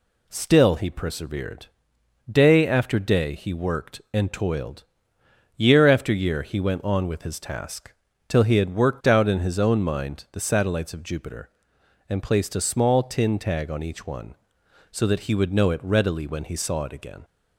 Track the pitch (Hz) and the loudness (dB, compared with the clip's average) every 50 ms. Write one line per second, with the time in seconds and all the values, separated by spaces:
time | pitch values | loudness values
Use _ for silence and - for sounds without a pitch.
0 | _ _ _ _ _ _ - - - _ 165 156 135 101 82 - 101 87 - - | _ _ _ _ _ _ -12 -12 0 _ 6 6 6 6 4 0 -4 -8 -6 -8
1 | - 82 - - 85 71 73 71 64 - - - - _ _ _ _ _ _ _ | -8 -8 -8 -10 -12 -10 -10 -10 -10 -12 -14 -16 -20 _ _ _ _ _ _ _
2 | _ _ _ _ _ - 107 139 139 151 160 160 156 - 127 127 120 - - 107 | _ _ _ _ _ -2 2 6 6 6 6 6 4 2 0 -2 0 0 -4 -4
3 | 98 101 104 90 78 71 78 - - 101 90 85 87 90 82 76 - - - - | 0 2 2 2 2 -2 -6 -8 -8 -8 -6 -4 -4 -4 -4 -4 -6 -10 -20 -20
4 | _ _ - 107 101 92 - - 104 92 82 73 62 62 - - _ _ _ _ | _ _ -2 -2 -2 -2 -4 -4 -4 -2 -2 -4 -6 -10 -12 -18 _ _ _ _
5 | _ _ _ _ _ _ _ _ _ _ _ - 110 120 139 151 151 147 135 127 | _ _ _ _ _ _ _ _ _ _ _ 0 4 6 6 8 8 6 4 4
6 | - - 110 92 92 90 80 73 73 - - 101 92 98 95 87 - 104 101 95 | 2 -2 -2 0 0 0 0 -2 -4 -4 -4 -2 -2 -2 -2 -2 -2 -2 0 0
7 | 92 87 82 - - 87 78 - - - 71 57 50 - - - _ - _ _ | 0 -2 -6 -6 -8 -10 -10 -10 -12 -12 -10 -10 -10 -12 -14 -16 _ -20 _ _
8 | _ _ _ _ _ _ - 123 110 113 117 104 98 92 90 101 123 135 131 - | _ _ _ _ _ _ 4 4 6 6 4 4 2 2 0 2 2 2 0 2
9 | - 131 113 110 107 104 98 90 90 92 87 98 101 110 113 110 95 82 76 69 | 2 4 4 4 4 2 2 0 0 -2 -2 0 2 2 2 2 0 -2 -2 -4
10 | 69 69 71 - - _ - 101 - - 113 104 98 95 85 82 80 - - 80 | -6 -8 -10 -12 -16 _ -12 -10 -4 -2 0 0 0 0 -2 -4 -6 -8 -12 -14
11 | 80 - 87 80 - 69 60 58 - _ _ _ _ _ _ _ _ _ _ _ | -10 -8 -8 -8 -8 -12 -14 -14 -16 _ _ _ _ _ _ _ _ _ _ _
12 | _ _ 101 98 - - 110 104 95 - - 95 - - - 120 120 120 127 127 | _ _ -6 -6 -2 0 0 0 0 -2 -6 -4 -4 -4 -2 0 2 2 2 2
13 | 123 - - - 117 110 110 101 - - 85 78 78 78 78 76 80 82 78 - | 0 -2 -2 0 0 0 0 -2 -2 -4 -4 -4 -4 -6 -8 -8 -8 -8 -10 -10
14 | - - 71 62 53 57 64 _ _ _ _ _ _ _ _ _ _ _ - - | -12 -10 -10 -10 -12 -16 -20 _ _ _ _ _ _ _ _ _ _ _ -4 -2
15 | 117 101 101 98 - - 110 98 98 87 95 107 101 92 82 - - 95 104 107 | 0 0 0 -2 0 -2 0 0 0 0 2 2 2 2 0 -2 -2 0 0 2
16 | 101 95 82 80 76 73 78 76 78 - 85 82 - - 87 78 73 65 - 69 | 2 2 -2 -4 -6 -6 -8 -8 -8 -8 -8 -8 -6 -4 -4 -4 -6 -8 -10 -14
17 | - 64 50 50 - _ _ _ _ _ _ | -16 -16 -18 -18 -20 _ _ _ _ _ _